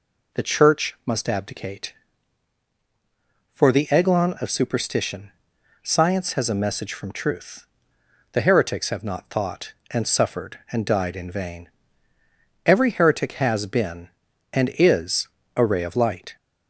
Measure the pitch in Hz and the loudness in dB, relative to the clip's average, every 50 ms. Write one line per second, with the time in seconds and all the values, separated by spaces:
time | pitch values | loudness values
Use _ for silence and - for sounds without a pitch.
0 | _ _ _ _ _ _ _ - - - - - 147 151 151 - - - - _ | _ _ _ _ _ _ _ -6 -4 -4 4 6 6 6 6 4 -4 -10 -10 _
1 | _ - 117 107 - - 110 98 95 - - - - 95 101 - - - _ _ | _ -4 -4 -2 -2 -2 -4 -4 -4 -8 -14 -10 -10 -10 -10 -10 -14 -16 _ _
2 | _ _ _ _ _ _ _ _ _ _ _ _ _ _ _ _ _ _ _ _ | _ _ _ _ _ _ _ _ _ _ _ _ _ _ _ _ _ _ _ _
3 | _ _ _ _ _ _ _ _ _ _ _ _ 151 135 120 139 147 - 143 160 | _ _ _ _ _ _ _ _ _ _ _ _ 4 6 6 4 2 4 2 2
4 | 180 190 180 175 175 120 - - - 113 - - 135 - - - - - - 110 | 4 4 2 2 2 0 -2 -6 -6 -6 -2 -2 -2 0 0 -4 -4 -2 -4 -4
5 | - - - 95 101 - _ _ _ _ _ _ _ _ _ _ _ - - - | -4 -4 -8 -12 -14 -20 _ _ _ _ _ _ _ _ _ _ _ -2 2 2
6 | 160 175 185 190 180 - - 143 120 113 104 101 104 104 98 - 107 - - - | 2 2 2 -2 -4 -4 -4 -4 -2 0 -2 0 0 -2 -2 -4 -10 -10 -10 -10
7 | - 98 - - - - 87 - - - - - _ _ _ _ _ _ _ _ | -10 -10 -10 -4 -4 -4 -4 -6 -12 -18 -20 -20 _ _ _ _ _ _ _ _
8 | _ _ _ _ _ _ - 123 104 175 196 165 123 - - 90 - - 110 98 | _ _ _ _ _ _ -4 2 4 6 4 4 4 2 -4 -6 -4 -6 -6 -6
9 | 110 107 92 - _ _ - 110 101 92 90 - - - _ _ _ _ - 120 | -6 -6 -6 -6 _ _ -2 -2 -2 -2 -6 -8 -14 -16 _ _ _ _ -4 -4
10 | 110 - - - 117 - - 90 87 98 - - _ - - 117 104 - 110 98 | -2 -2 0 0 0 0 -2 -10 -12 -12 -16 -20 _ -6 -6 -4 0 0 0 0
11 | 92 90 87 92 87 90 90 101 92 87 85 85 - _ _ _ _ _ _ _ | 0 -4 -6 -8 -10 -8 -8 -8 -8 -8 -10 -14 -18 _ _ _ _ _ _ _
12 | _ _ _ _ _ _ _ _ _ _ _ _ _ - 185 214 262 247 - - | _ _ _ _ _ _ _ _ _ _ _ _ _ 4 4 4 4 0 2 4
13 | 175 160 - - 143 - - - 143 123 113 104 104 101 - 120 104 85 85 85 | 4 4 4 2 -4 -6 -2 0 0 0 0 0 -4 -2 -2 -2 -2 -2 -6 -12
14 | 87 - _ _ _ _ _ _ _ _ - 135 127 123 - - 170 185 123 87 | -16 -18 _ _ _ _ _ _ _ _ -2 0 0 0 2 2 4 4 4 2
15 | 82 98 - - - _ _ _ _ _ _ - 120 104 104 90 87 85 - 117 | 0 -4 -6 -6 -6 _ _ _ _ _ _ 0 2 2 2 0 -2 -2 0 0
16 | 120 113 98 90 - - - _ _ _ _ _ _ | 0 0 -2 -6 -14 -20 -20 _ _ _ _ _ _